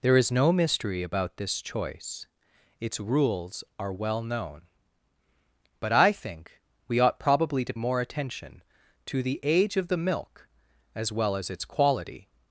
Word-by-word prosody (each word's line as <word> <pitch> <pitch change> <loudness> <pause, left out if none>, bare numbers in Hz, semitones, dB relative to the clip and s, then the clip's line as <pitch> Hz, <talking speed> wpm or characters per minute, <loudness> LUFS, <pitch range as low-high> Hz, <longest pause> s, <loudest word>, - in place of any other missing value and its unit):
There 130 +1 +6
is 125 -1 +5
no 130 +6 +5
mystery 130 - +1
about 90 +1 -3
this 100 -2 -2
choice; - - -6 0.5
its 115 -1 -4
rules 105 -6 0
are 100 -2 -5
well 110 +3 -3
known, 115 -10 -6 1.2
but 110 +1 -2
I 195 - +9
think 95 - -12 0.3
we 120 - +1
ought 125 0 +5
probably 140 -2 +2
to - - -5
more 125 +2 0
attention 135 +1 -7 0.4
to 135 - -2
the 130 +2 -2
age 185 +7 +3
of 185 -2 0
the 180 - +1
milk 170 +1 -4 0.5
as 110 0 -1
well 105 -2 0
as 95 -1 -3
its 95 - -5
quality. 140 -2 0
120 Hz, 155 wpm, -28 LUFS, 105-140 Hz, 1.2 s, I